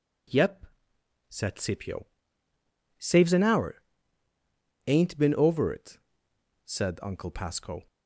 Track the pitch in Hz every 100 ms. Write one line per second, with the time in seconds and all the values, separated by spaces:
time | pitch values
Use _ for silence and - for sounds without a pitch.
0 | _ _ _ 127 196 - - _ _ _
1 | _ _ _ - 101 - - 101 - -
2 | - _ _ _ _ _ _ _ _ _
3 | - 175 170 180 208 214 87 - _ _
4 | _ _ _ _ _ _ _ _ - 151
5 | 175 143 147 147 151 160 92 - - -
6 | _ _ _ _ _ _ - - 98 85
7 | 101 90 90 - 90 - - 87 _ _